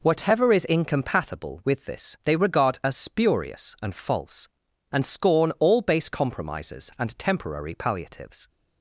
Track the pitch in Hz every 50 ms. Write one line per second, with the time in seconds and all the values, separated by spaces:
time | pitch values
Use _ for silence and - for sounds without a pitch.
0 | - 160 160 - - 202 220 226 254 247 214 180 - - 165 165 165 - 156 139
1 | 131 - - 190 - - - 80 - 73 67 82 - 131 139 - _ - 65 -
2 | - - - _ _ 151 156 165 190 196 - 156 135 131 127 - - 135 131 -
3 | - - _ - 233 220 156 95 73 65 - - - - - _ - 98 - -
4 | - - 131 90 69 - - - - - _ _ _ _ _ _ _ _ - -
5 | 131 - - - - 190 160 160 165 165 - _ 156 170 220 247 202 - 160 160
6 | - - - - 143 127 - - 82 76 73 78 78 - - 62 - - - -
7 | 123 110 - - - 196 190 - - 82 73 73 73 78 85 _ - 120 107 92
8 | 80 - - - 67 - - - - _ _ _ _ _ _ _